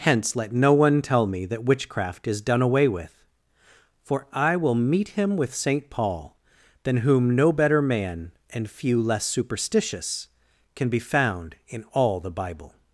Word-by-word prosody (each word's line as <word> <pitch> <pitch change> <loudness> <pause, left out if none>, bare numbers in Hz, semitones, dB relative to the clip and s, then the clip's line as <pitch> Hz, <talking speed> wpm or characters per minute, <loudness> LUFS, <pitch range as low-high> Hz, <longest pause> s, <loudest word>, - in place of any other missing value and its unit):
Hence 110 0 +2
let 115 -2 -5
no 135 +3 +5
one 145 0 +6
tell 125 -5 +2
me 95 -1 -5
that 115 +5 -7
witchcraft 130 -9 -2
is 105 -2 -2
done 120 +3 +1
away 135 +3 +4
with; 90 -9 -6 0.9
for 140 -1 -4
I 150 +5 +2
will 155 -9 +1
meet 150 - +1
him 200 -1 -1
with 145 -8 -2
Saint 140 0 -2
Paul, 90 - -5 0.5
than 125 -3 0
whom 125 -3 +4
no 155 +5 +5
better 150 -1 +3
man, 95 -10 -3 0.2
and 110 -3 -7
few 120 +1 -1
less 110 -2 -1
superstitious, 215 - -2 0.4
can 135 - -2
be 120 -1 0
found 110 - -1
in 115 -3 -11
all 120 -9 +1
the 95 - -9
Bible. 85 -3 -10
125 Hz, 165 wpm, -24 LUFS, 105-140 Hz, 0.9 s, one